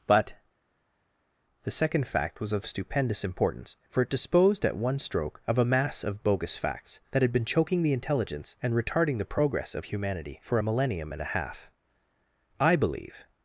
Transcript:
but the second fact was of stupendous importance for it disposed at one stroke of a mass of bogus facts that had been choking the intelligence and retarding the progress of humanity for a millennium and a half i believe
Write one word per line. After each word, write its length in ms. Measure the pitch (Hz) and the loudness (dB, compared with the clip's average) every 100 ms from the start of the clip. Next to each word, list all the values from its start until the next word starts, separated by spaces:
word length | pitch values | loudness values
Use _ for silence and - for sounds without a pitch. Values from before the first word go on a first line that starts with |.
| - | 6
but 260 | 208 - - _ _ _ _ _ _ _ _ _ _ _ _ | 4 4 -12 _ _ _ _ _ _ _ _ _ _ _ _
the 120 | - - | -4 0
second 320 | 160 156 127 | 0 0 0
fact 320 | 78 76 - | -2 -2 -4
was 120 | 104 | -4
of 140 | 104 - | -2 -2
stupendous 580 | - 92 143 127 104 | -6 -4 -2 0 -2
importance 520 | 92 - 92 62 - - _ | -4 0 0 0 -14 -18 _
for 120 | - | -2
it 80 | 127 | 0
disposed 540 | 131 - 175 190 202 | -2 2 4 4 4
at 140 | - 78 | 0 0
one 220 | 120 139 | -2 -2
stroke 420 | - 90 78 - - | -2 -2 -4 -6 -2
of 100 | 120 | 2
a 80 | 120 | 2
mass 380 | 127 135 - | 2 0 -4
of 180 | 107 101 | -4 0
bogus 340 | 104 98 85 - | 2 2 -2 -4
facts 440 | 76 62 - - _ | -4 -6 -12 -16 _
that 100 | 139 | 0
had 100 | 127 | 2
been 140 | 123 113 | 2 0
choking 360 | - 160 180 | 0 2 2
the 120 | 156 | 2
intelligence 640 | 131 - 143 104 73 - - | 0 0 0 0 -4 -10 -6
and 120 | 123 | 0
retarding 440 | 117 - 165 160 117 | 0 2 0 2 0
the 80 | 95 | -2
progress 480 | - 147 98 - | 2 2 0 -4
of 120 | - | -6
humanity 560 | - 101 98 92 71 67 | -4 -4 -2 -4 -6 -12
for 160 | - 117 | -2 0
a 60 | |
millennium 520 | 104 117 135 90 78 | 2 0 0 -2 -6
and 80 | 76 | -6
a 120 | - | -4
half 380 | 92 67 - - _ _ _ _ _ _ _ _ _ | -4 -6 -12 -20 _ _ _ _ _ _ _ _ _
i 180 | 147 175 | 2 4
believe 480 | 98 67 - - - _ | 2 -2 -10 -18 -20 _